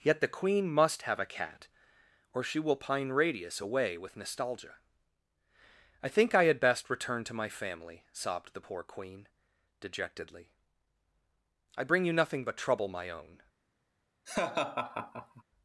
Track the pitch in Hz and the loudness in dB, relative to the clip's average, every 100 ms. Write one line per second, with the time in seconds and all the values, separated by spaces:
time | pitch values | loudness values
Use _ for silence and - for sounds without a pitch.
0 | - 156 135 - 190 202 190 147 156 - | 4 2 0 0 2 2 2 4 4 2
1 | - 101 98 - 80 - - _ _ _ | -2 -2 -2 -4 -8 -8 -20 _ _ _
2 | _ _ _ 127 123 156 156 135 - 139 | _ _ _ -6 -2 -2 0 0 0 -2
3 | 135 135 165 117 85 - 101 131 113 85 | 0 2 2 0 -8 -6 -2 0 0 -2
4 | 95 104 95 - 123 120 - - _ _ | -10 -10 -10 -6 -6 -6 -12 -20 _ _
5 | _ _ _ _ _ _ - - - _ | _ _ _ _ _ _ -20 -20 -20 _
6 | - - 226 190 165 135 127 120 - 123 | 0 4 6 8 6 6 6 4 -2 -4
7 | - 120 113 113 107 - 98 85 82 87 | -2 -4 -2 -2 -2 -4 -6 -6 -10 -16
8 | _ - - 87 - 98 - 92 - - | _ -6 -2 -2 -4 -14 -8 -8 -8 -10
9 | 95 95 104 _ _ _ _ _ 98 92 | -10 -12 -20 _ _ _ _ _ -10 -4
10 | 87 - 80 87 85 _ _ _ _ _ | -6 -6 -12 -14 -20 _ _ _ _ _
11 | _ _ _ _ _ _ _ - 131 180 | _ _ _ _ _ _ _ -8 2 2
12 | 175 165 156 143 117 - - 113 101 90 | 4 2 2 0 -4 -4 0 2 0 -4
13 | 90 82 78 90 _ _ _ _ _ _ | -8 -10 -14 -20 _ _ _ _ _ _
14 | _ _ - - 170 - - - - - | _ _ -6 -4 -2 -2 -2 -4 -6 -8
15 | - - - 117 _ _ | -10 -14 -16 -20 _ _